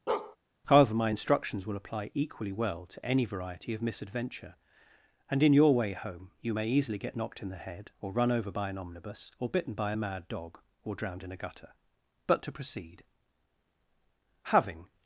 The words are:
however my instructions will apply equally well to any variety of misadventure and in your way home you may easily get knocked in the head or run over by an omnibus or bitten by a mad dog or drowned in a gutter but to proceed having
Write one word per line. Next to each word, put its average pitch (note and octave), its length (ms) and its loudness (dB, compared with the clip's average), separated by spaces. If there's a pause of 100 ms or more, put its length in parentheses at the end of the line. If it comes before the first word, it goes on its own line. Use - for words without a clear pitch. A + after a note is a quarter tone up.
(640)
however C#3 280 8
my A2+ 160 2
instructions A2 580 0
will G#2 100 -4
apply G#2 380 -8
equally A#2 380 -4
well F#2 340 -4
to - 180 -14
any B2+ 200 2
variety F#2 480 -6
of G#2+ 100 -4
misadventure A#2 720 -6 (760)
and C3+ 120 4
in D3+ 100 8
your C#3+ 220 10
way A2 180 2
home F#2 380 -8 (100)
you A2+ 140 -2
may A2 120 0
easily A#2+ 320 2
get - 180 -6
knocked A2+ 260 -4
in F#2+ 60 -6
the F#2 80 -6
head F#2 340 -10 (100)
or G2 120 -6
run A#2+ 180 4
over G#2+ 200 0
by G2 200 -4
an G2 80 -6
omnibus F2 600 -10
or B2 100 -2
bitten E3 260 -4
by G#2 180 -2
a G#2 40 -2
mad G2 340 -4
dog E2 300 -8 (260)
or G#2 100 -4
drowned F#2 300 -6
in F#2 80 -8
a F#2 40 -8
gutter - 360 -12 (540)
but F3 160 2
to - 100 -8
proceed F2 520 -12 (1400)
having F2 420 2 (200)